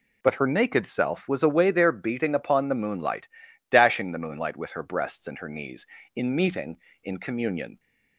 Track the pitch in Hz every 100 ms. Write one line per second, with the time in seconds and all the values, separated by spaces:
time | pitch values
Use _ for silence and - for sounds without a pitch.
0 | _ _ 175 - 131 165 247 127 - -
1 | 76 - - 135 156 147 185 175 170 117
2 | 110 123 156 147 - 139 139 131 107 98
3 | 73 53 - - - _ _ 123 120 -
4 | 95 82 80 76 78 71 80 85 76 87
5 | 71 - - 69 82 76 69 64 - -
6 | _ - 127 139 185 - 73 82 _ _
7 | - 92 - 120 117 87 60 - _ _
8 | _